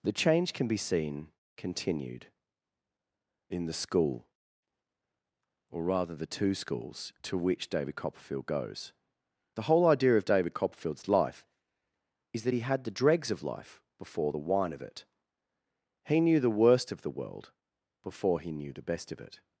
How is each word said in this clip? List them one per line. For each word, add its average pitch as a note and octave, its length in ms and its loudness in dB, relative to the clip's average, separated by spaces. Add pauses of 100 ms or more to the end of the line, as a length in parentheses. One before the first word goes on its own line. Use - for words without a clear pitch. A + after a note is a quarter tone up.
The G2+ 80 0
change E3+ 420 2
can B2+ 140 -2
be A2 100 0
seen D#2 540 -2 (260)
continued D2 680 -6 (1200)
in F2 160 -4
the D#2+ 60 -6
school, D2 560 0 (1400)
or E2 140 -6
rather F2 320 -2
the D#2 180 -8
two G2 220 0
schools, - 680 -8
to - 160 -4
which F2 320 0
David C#2+ 260 -4
Copperfield - 520 -6
goes. B1+ 460 -6 (600)
The A2+ 100 -8
whole D#3+ 220 4
idea C3 320 6
of G2+ 80 2
David F#2 300 2
Copperfield's - 520 -4
life F#2 380 2 (880)
is A2 120 -6
that B2 100 0
he A#2+ 80 0
had C3 240 -2
the G#2+ 100 -6
dregs D3+ 340 2
of F2+ 140 -4
life - 400 -10 (140)
before D#2 340 -2
the D2 160 -4
wine F2+ 300 0
of - 80 -14
it. - 240 -16 (1000)
He D#3+ 160 4
knew E3 200 6
the A2+ 180 2
worst A#2+ 340 6
of F2 80 -10
the C2+ 160 -6
world G#1 360 -10 (500)
before F2+ 380 0
he E2 120 -8
knew C#2+ 220 -8
the - 140 -10
best E2+ 220 -6
of D#2 80 -10
it. - 220 -18 (200)